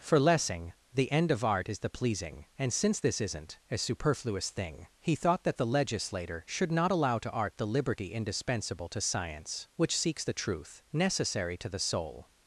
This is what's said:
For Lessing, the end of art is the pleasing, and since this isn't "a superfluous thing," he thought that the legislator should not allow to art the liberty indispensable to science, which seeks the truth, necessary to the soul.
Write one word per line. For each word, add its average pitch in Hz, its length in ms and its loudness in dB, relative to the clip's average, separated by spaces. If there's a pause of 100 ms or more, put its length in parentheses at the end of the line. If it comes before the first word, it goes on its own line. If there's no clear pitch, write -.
For - 180 6
Lessing, 101 540 2 (200)
the 131 160 4
end 160 220 4
of 120 140 2
art 101 240 2
is 104 100 -4
the 87 100 -4
pleasing, 90 580 -4 (120)
and 127 140 0
since 208 260 2
this - 240 0
isn't 78 380 -6 (100)
"a 113 80 -2
superfluous - 720 0
thing," 85 380 -6 (120)
he 165 140 0
thought 175 300 2
that 156 140 0
the 123 80 2
legislator 101 840 -2
should 170 240 -2
not 165 180 4
allow 139 300 2
to 117 100 -4
art 107 280 -2
the 110 100 0
liberty 113 440 0
indispensable 104 760 -2
to 104 140 -6
science, 80 760 -4
which 165 200 2
seeks - 280 0
the 123 100 -2
truth, - 500 -4 (120)
necessary 131 640 0
to - 100 -6
the 95 120 -4
soul. 76 480 -2 (180)